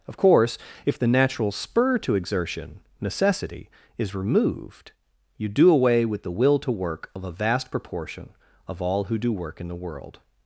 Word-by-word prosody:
Of - - -13
course, 120 - +5 0.3
if - - 0
the 120 - 0
natural 125 -3 +3
spur 245 - +1
to - - -1
exertion, 90 -2 -4 0.2
necessity, 195 -1 -2 0.3
is 105 -4 -4
removed, 95 0 -2 0.4
you 110 - -4
do 105 - +6
away 125 -6 +4
with 105 -2 -4
the - - -6
will 135 +10 +4
to 130 - -3
work 90 -7 -5
of 95 - -11
a 95 - -7
vast 115 +8 -1
proportion - - -8 0.4
of 95 -1 -9
all 95 +3 -1
who 110 +4 -2
do 120 +2 -1
work 90 -7 -7
in 85 - -7
the 85 - -8
world. 85 -6 -11
105 Hz, 180 wpm, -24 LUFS, 95-125 Hz, 0.4 s, do